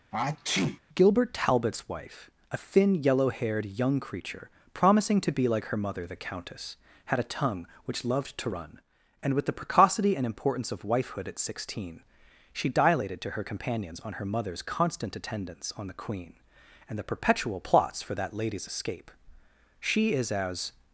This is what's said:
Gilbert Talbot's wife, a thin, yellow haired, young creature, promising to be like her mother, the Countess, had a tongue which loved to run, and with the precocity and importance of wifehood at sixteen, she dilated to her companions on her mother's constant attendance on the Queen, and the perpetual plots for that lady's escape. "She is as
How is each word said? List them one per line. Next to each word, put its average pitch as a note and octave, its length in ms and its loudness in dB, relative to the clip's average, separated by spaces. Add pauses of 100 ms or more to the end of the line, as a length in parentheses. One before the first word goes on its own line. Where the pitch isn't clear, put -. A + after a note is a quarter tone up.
(920)
Gilbert G#3 380 6
Talbot's A#2 560 0
wife, - 420 -10 (200)
a - 80 -6
thin, G3 380 4
yellow C3+ 340 4
haired, G#2+ 360 -2
young B2 340 0
creature, - 500 -10 (240)
promising G3+ 480 4
to E3 100 0
be C3 160 2
like A2 180 2
her A2+ 120 -2
mother, G2 280 -4
the F2 120 -10
Countess, - 580 -10 (300)
had B2+ 140 2
a - 140 -4
tongue G2+ 320 -2 (200)
which - 180 -6
loved B2+ 340 -2
to - 120 -4
run, E2+ 340 -8 (400)
and C#3 140 0
with C#3 100 2
the C3+ 80 0
precocity F#3+ 640 4
and C3 80 0
importance A#2+ 460 -2
of G#2 100 -6
wifehood G#2+ 460 -2
at F2+ 100 -10
sixteen, - 640 -8 (540)
she - 140 -2
dilated B2+ 520 2
to G2+ 100 -6
her G#2+ 120 -4
companions G2+ 580 -6
on G#2+ 120 -10
her G#2 120 -6
mother's G2+ 380 -4
constant - 560 -2
attendance F#2+ 600 -8
on G2+ 120 -8
the F#2 60 -12
Queen, F2+ 400 -10 (540)
and G#2+ 100 -6
the G#2 60 -6
perpetual - 560 0
plots - 400 4
for - 140 -8
that F#2+ 200 -4
lady's G#2+ 340 -4
escape. - 440 -8 (680)
"She A3 320 2
is B2+ 180 0
as F#2 420 -2 (220)